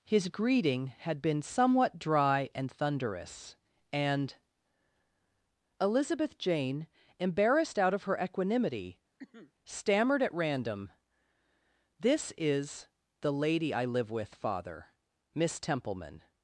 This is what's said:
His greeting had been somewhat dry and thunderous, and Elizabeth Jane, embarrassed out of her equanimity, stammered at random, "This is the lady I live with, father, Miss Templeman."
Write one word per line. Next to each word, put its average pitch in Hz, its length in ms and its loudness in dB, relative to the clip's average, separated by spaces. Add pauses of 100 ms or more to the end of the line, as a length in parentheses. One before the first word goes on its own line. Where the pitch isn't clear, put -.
His 190 240 2
greeting 170 580 0
had 147 340 -6
been 151 220 0
somewhat 254 560 2
dry 139 560 2
and 131 160 -4
thunderous, 131 840 -4 (380)
and 143 400 0 (1500)
Elizabeth 277 580 0
Jane, 147 500 -2 (320)
embarrassed 208 580 2
out 185 160 4
of 196 100 -4
her 196 140 -2
equanimity, 185 840 -2 (640)
stammered 240 580 2
at 220 120 0
random, 123 580 -2 (1080)
"This 277 360 0
is 143 520 -2 (340)
the 147 100 0
lady 151 420 0
I 120 120 0
live 120 240 -2
with, 110 240 -6
father, 90 540 -6 (480)
Miss 160 240 -2
Templeman." 92 640 -6 (200)